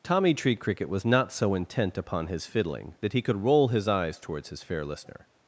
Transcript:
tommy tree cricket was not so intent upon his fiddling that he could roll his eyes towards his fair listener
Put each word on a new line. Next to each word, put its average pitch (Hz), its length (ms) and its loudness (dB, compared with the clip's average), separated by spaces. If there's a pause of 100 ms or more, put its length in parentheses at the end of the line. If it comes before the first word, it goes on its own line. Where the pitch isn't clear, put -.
tommy 180 300 4
tree 131 220 2
cricket - 340 -4
was 92 160 -2
not 123 260 4
so 101 220 0
intent 92 440 -2
upon 85 300 -6
his 85 200 -6
fiddling 82 540 -4
that 107 120 -2
he 127 80 2
could 101 220 -2
roll 139 260 4
his 110 200 0
eyes 90 300 0
towards 76 300 -8
his - 140 -12
fair 78 220 -6
listener - 440 -12 (200)